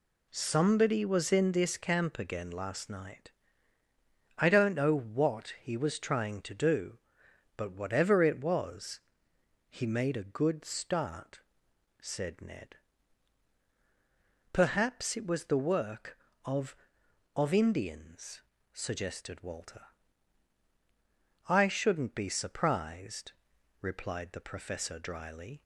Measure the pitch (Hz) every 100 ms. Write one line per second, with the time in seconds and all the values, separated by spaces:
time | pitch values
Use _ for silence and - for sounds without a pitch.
0 | _ _ _ - - 151 185 214 220 220
1 | 202 190 156 190 190 175 180 - - 175
2 | 170 - 95 87 87 87 95 95 - 98
3 | 95 - - _ _ _ _ _ _ _
4 | _ _ _ - 160 202 202 165 147 151
5 | 117 110 147 110 - - - 117 147 -
6 | - 135 107 101 - 107 151 139 87 110
7 | _ _ _ _ _ - 104 92 98 123
8 | 180 196 160 135 147 170 90 92 - -
9 | _ _ _ _ _ _ _ - 117 117
10 | 131 123 98 - 156 156 - - - 175
11 | 107 85 - - _ _ _ _ _ _
12 | - - 90 82 87 87 - - _ _
13 | _ _ _ _ _ _ _ _ _ _
14 | _ _ _ _ _ - 175 196 240 -
15 | - 226 208 170 - 139 143 185 107 107
16 | - - _ _ - 139 135 - _ _
17 | _ _ _ - 147 190 226 185 92 78
18 | 80 82 - - _ _ _ - - 107
19 | 95 - - 87 90 82 - - - _
20 | _ _ _ _ _ _ _ _ _ _
21 | _ _ _ _ - 185 196 - 220 170
22 | 120 - 95 - - - 165 107 78 85
23 | 98 - - _ _ _ _ _ 95 -
24 | - 90 87 90 - 95 - 95 - 82
25 | 82 82 80 80 92 147